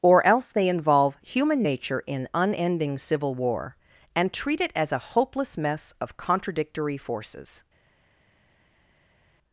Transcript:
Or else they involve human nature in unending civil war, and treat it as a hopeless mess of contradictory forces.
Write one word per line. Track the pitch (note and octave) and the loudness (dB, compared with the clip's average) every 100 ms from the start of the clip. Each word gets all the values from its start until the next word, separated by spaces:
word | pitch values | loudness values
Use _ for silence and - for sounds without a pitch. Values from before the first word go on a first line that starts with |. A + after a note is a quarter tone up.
Or | F3 F3+ | 8 8
else | F3+ A#3 - | 6 4 2
they | G#3+ F#3 | 0 2
involve | F3 D3+ C#3+ C#3 - | 2 4 6 4 0
human | - B3 D4 D4 | -6 -2 0 2
nature | F#3+ C3 - C3 | 0 -2 -4 -4
in | - C#3 B2+ | -4 -6 -4
unending | E3 F#3+ G3+ F3 E3+ D3 C#3 | 0 0 0 -2 0 -2 -2
civil | - D3+ C#3+ | -2 -2 -2
war, | B2+ B2 G#2 C2+ - _ _ _ | -2 -2 -2 -6 -14 _ _ _
and | E3+ F#3+ | -2 -2
treat | - C#4+ D4+ | -2 -4 -2
it | F4 | -2
as | - D#3 | -2 -2
a | C3 - | -4 -2
hopeless | A#3 B3+ C4 C4+ - | -2 0 -4 -4 -2
mess | D3+ D3+ - - | -2 -4 -6 -8
of | B2 - | -10 -8
contradictory | - F#3 G3 D#3 D3+ - D3 C#3 | -2 -2 -2 -6 -6 -4 -4 -6
forces. | - A2 - - C#2 - _ _ _ _ _ _ _ _ _ _ _ _ _ _ _ _ _ _ _ | -6 -6 -6 -10 -12 -14 _ _ _ _ _ _ _ _ _ _ _ _ _ _ _ _ _ _ _